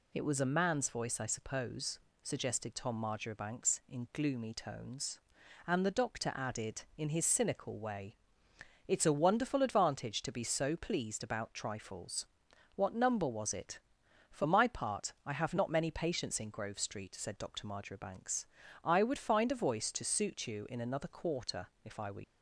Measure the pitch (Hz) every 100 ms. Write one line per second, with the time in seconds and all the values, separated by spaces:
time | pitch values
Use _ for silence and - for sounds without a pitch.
0 | _ - 151 139 131 151 175 147 - 120
1 | 117 - 110 - - 135 120 113 - -
2 | _ _ - 139 131 113 120 - 127 113
3 | 110 107 117 107 104 120 - - _ 131
4 | 120 - 151 127 113 113 - 110 113 131
5 | - - _ _ - - - 180 190 196
6 | 240 - 151 - 131 120 110 - - -
7 | 151 165 - - 208 - - 107 107 101
8 | 98 - _ _ _ - - - - 190
9 | 170 143 170 226 262 277 262 220 170 135
10 | 117 - - 120 113 - 139 165 - 185
11 | 107 - 113 110 113 - 117 107 - 92
12 | 92 - - _ _ - _ - 196 226
13 | 247 233 151 110 104 101 - - _ _
14 | _ _ _ - 147 190 240 - 110 98
15 | - - - 139 160 180 185 160 160 -
16 | 170 175 - - 107 107 101 101 - 104
17 | 95 - - 98 107 - 107 101 - 98
18 | 98 92 - - - - - - - 175
19 | 233 269 - 214 240 262 165 110 - -
20 | 117 - 208 - - 104 104 120 120 139
21 | 165 - 180 135 - 92 - _ 110 -
22 | 104 101 104 _